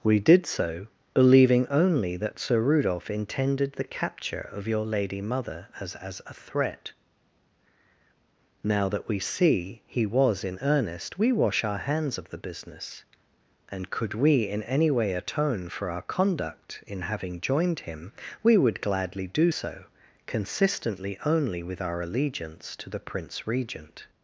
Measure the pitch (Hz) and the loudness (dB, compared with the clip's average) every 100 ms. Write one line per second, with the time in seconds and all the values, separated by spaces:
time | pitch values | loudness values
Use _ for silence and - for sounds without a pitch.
0 | 110 107 104 185 - - 85 82 104 _ | 4 4 8 6 6 -4 -4 -4 -10 _
1 | _ - 131 131 127 123 127 143 185 156 | _ 4 8 10 10 6 4 2 4 2
2 | 90 90 104 - - 117 123 156 104 87 | 0 -2 -4 -6 0 2 4 4 2 0
3 | - 107 107 - 135 139 139 - - - | -4 -4 -4 -2 0 0 -2 -2 -8 -4
4 | 175 - - 90 - 104 101 107 110 107 | -6 -6 -8 -8 -8 -6 -2 -2 0 -2
5 | 101 98 104 127 120 80 98 - 90 - | -2 -4 -4 -4 -4 -10 -12 -12 -10 -8
6 | 95 95 - - - 143 123 - - _ | -10 -10 -14 -18 -8 -4 -4 -6 -16 _
7 | _ _ _ _ _ _ _ _ _ _ | _ _ _ _ _ _ _ _ _ _
8 | _ _ _ _ _ _ 107 104 98 98 | _ _ _ _ _ _ 0 2 2 0
9 | - 101 - - 175 107 87 110 _ 123 | -2 -4 -4 2 4 4 -2 -12 _ -2
10 | 104 120 135 95 98 92 139 147 98 85 | 0 2 2 2 -4 -4 0 0 0 -6
11 | - - 233 226 113 - 107 98 117 156 | -10 0 0 2 2 0 -2 -4 -2 -2
12 | 151 - 85 87 95 85 - 80 - - | -2 -6 -10 -10 -8 -10 -14 -14 -14 -16
13 | _ _ _ _ _ _ _ 95 92 - | _ _ _ _ _ _ _ -8 -6 -4
14 | 107 107 147 143 101 104 107 135 160 127 | -4 2 4 4 2 -4 -2 2 2 2
15 | 107 90 - - 151 107 87 - 95 87 | 0 -2 -4 -2 -2 -2 -6 -6 -4 -4
16 | - - 196 156 78 - - - - 98 | -4 0 0 0 -4 -8 -16 -16 -8 -6
17 | 87 104 92 87 - 139 180 170 - 80 | -4 -4 -4 -6 -2 0 0 -2 -6 -10
18 | 90 - - - 226 220 127 98 104 95 | -12 -14 -16 0 4 6 6 2 0 0
19 | 92 98 95 151 170 - 82 80 - _ | 0 -4 -4 2 2 2 -6 -8 -18 _
20 | _ _ - 113 98 - 190 - 120 92 | _ _ -6 -4 -4 0 0 0 -4 -4
21 | 98 98 147 165 131 90 87 90 90 87 | -8 -4 0 2 0 -2 -4 -4 -2 -2
22 | 87 107 147 - 82 80 - - - 101 | -2 -2 -2 -4 -10 -10 -16 -14 -10 -10
23 | - 95 80 - - 123 117 - 76 - | -6 -8 -8 -8 -4 -4 -4 -10 -14 -20
24 | - _ | -20 _